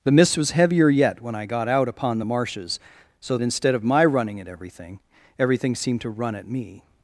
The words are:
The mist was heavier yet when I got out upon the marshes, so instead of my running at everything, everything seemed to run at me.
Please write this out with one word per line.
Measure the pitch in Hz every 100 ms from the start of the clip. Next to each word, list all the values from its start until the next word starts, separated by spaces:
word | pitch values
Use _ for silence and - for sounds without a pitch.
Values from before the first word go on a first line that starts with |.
The | 135
mist | 143 175
was | - 147
heavier | 151 175 175 156
yet | 139 127 92
when | 120
I | 110
got | 104 117 113
out | 135 123
upon | - 127 113
the |
marshes, | 107 120 120 104 87 - - - _ _
so | - 127
instead | 120 - 135
of | 127
my | 113 143 165
running | 135 107 101
at | 90
everything, | 87 90 - 85 101 _ _ _ -
everything | 131 127 135
seemed | 120 - 120
to | 120
run | 107 117 104
at | 95
me. | 127 98 101 _ _